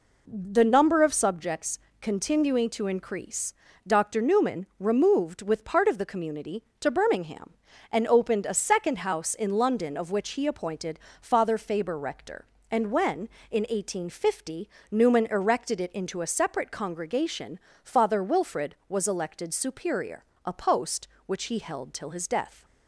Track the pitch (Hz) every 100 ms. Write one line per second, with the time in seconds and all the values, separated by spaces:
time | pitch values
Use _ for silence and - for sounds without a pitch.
0 | _ _ - 220 185 202 226 254 311 320
1 | 302 - 208 175 175 160 - - _ _
2 | 226 196 - 302 285 247 233 - 196 190
3 | - 190 - - - _ _ _ 185 208
4 | 208 226 240 415 240 139 196 _ 196 240
5 | 370 370 165 180 196 220 - 330 403 226
6 | 196 190 160 151 147 208 _ _ 294 254
7 | 453 233 160 - - _ _ - - 226
8 | 233 240 233 214 - 190 - 427 320 214
9 | 190 160 160 - 208 202 254 240 160 147
10 | 170 208 - - 294 285 165 156 165 156
11 | - - - 233 226 220 - 208 185 156
12 | 135 - - - - _ _ 226 214 269
13 | 359 147 226 - - 220 208 214 190 196
14 | 175 - 427 - - 160 208 - _ 214
15 | 247 240 226 208 190 240 - 196 180 208
16 | 185 185 165 - 359 381 - - 202 165
17 | 160 247 320 - 117 165 _ _ - 247
18 | 214 208 190 359 349 156 143 - _ 196
19 | 208 180 156 - 170 - 262 - 349 233
20 | 127 82 _ _ - - - 220 160 -
21 | - _ - 190 - 226 - 143 131 -
22 | 139 175 - 220 - - _ _